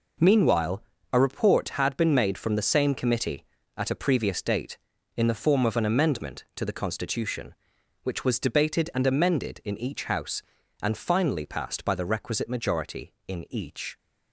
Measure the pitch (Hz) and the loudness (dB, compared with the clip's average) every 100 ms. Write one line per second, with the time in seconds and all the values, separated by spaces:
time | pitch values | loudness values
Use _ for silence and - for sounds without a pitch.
0 | _ _ 175 220 143 85 80 95 _ _ | _ _ 6 6 6 4 0 -4 _ _
1 | _ 127 131 - 214 131 - - 135 - | _ 2 2 4 4 4 2 -2 -2 2
2 | 165 139 101 98 110 107 - 151 143 135 | 2 4 2 -2 -2 -2 2 2 2 0
3 | 123 117 - 71 _ _ _ - 104 107 | 0 0 -2 -6 _ _ _ -8 -4 -2
4 | - 127 104 90 - 101 58 - _ _ | 2 2 2 -2 -2 -2 -4 -16 _ _
5 | _ - 117 110 160 139 120 113 107 120 | _ 0 0 2 2 2 2 2 0 2
6 | 160 139 69 - - - 104 - 95 - | 2 0 -6 -10 -18 -6 -6 -4 -6 -4
7 | 90 - 107 - - - _ _ _ _ | -4 -4 -4 -6 -10 -18 _ _ _ _
8 | - - 131 120 135 147 151 - 156 135 | -6 -2 -2 0 2 2 2 0 -2 0
9 | 131 135 180 156 65 - - 98 127 - | 2 2 2 0 -4 -8 -6 -4 -4 -6
10 | - 92 73 - _ _ _ _ 107 110 | -4 -4 -4 -10 _ _ _ _ -4 -4
11 | - 180 175 85 76 - 65 - - 90 | 0 2 2 -2 -4 -6 -6 -6 -4 -2
12 | 90 107 - 113 117 123 - 82 78 - | -2 -4 -4 -6 -4 -4 -2 -2 -4 -10
13 | 64 _ - 90 - 120 85 - - - | -12 _ -8 -8 -6 -6 -6 -10 -12 -12
14 | _ _ _ | _ _ _